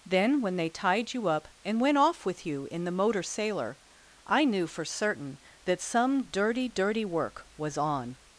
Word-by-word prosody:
Then 205 +9 +4
when 190 -5 -1
they 165 -2 0
tied 195 +8 +1
you 240 -7 -2
up 155 -2 +1 0.2
and 210 +5 -1
went 280 +3 +5
off 320 0 +4
with 180 -2 -3
you 140 -5 -5
in 170 +2 -4
the 175 - -2
motor 195 +2 +2
sailor, 215 +4 -3 0.5
I - - +5
knew 195 -10 +2
for 165 0 -7
certain 150 -6 -2 0.3
that 180 -1 +1
some 255 +3 +2
dirty 230 +5 0
dirty 220 -1 0
work 170 -6 -3
was 150 -1 -4
on. 140 -4 -2
190 Hz, 185 wpm, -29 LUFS, 165-230 Hz, 0.5 s, went